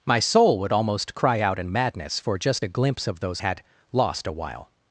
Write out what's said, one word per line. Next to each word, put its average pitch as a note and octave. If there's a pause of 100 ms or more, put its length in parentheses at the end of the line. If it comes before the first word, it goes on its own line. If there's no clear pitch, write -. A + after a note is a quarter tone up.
My A#2
soul F#3+
would G2
almost G#2
cry A#2+
out F#2+
in F2+
madness G#2+
for G2+
just B2
a A2
glimpse B2+
of F#2
those F2+
had F#2 (300)
"lost A#2+
a D#2+
while." D2+ (200)